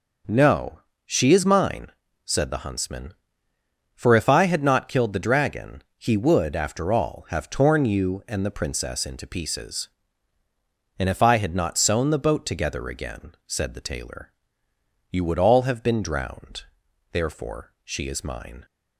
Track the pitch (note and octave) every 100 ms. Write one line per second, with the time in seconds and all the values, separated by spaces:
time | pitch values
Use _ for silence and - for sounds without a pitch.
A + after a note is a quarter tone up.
0 | _ _ - A2 C#3+ E2 B1+ - _ _
1 | _ - B2+ F#3+ F#3 G3 C#3+ - A#1 _
2 | _ _ - - C#2 C2+ C#2 B1+ - B1+
3 | C2 - _ _ _ _ _ _ _ _
4 | B2 A2+ - C#3+ F#3+ F3 C#3+ C3 - C3
5 | A#2 G2 G#2 C3+ C3+ A1+ G#1+ - _ _
6 | - G#2 C3 D#3 D2+ D#2+ D2+ - E2 A2+
7 | C2+ - - D#2+ - - C#3 D#3 B2+ G2+
8 | F#2 F#2+ - G2+ G2+ - D2+ - C2 B1+
9 | - B1+ - F2+ D2+ - A1 - - _
10 | _ _ _ _ _ _ _ _ _ -
11 | F#2+ F#2+ A#2 A#2 G2 F2+ E2 - - A2
12 | C#3 D3+ D#3 D3+ - E2 D2+ C2 B1 C2+
13 | B1 A1 - _ _ - C2 A#1+ - B1
14 | A#1+ - - _ _ _ _ _ _ _
15 | _ F2+ E2+ E2 F#2+ B2+ B2+ A#2 A#2+ A2+
16 | F#2 C#2+ B1 - - - - _ _ _
17 | _ F2+ D#2+ - A1+ G#1+ - _ - -
18 | C2+ C#2+ D2 A#1+ - A#1+ - _ _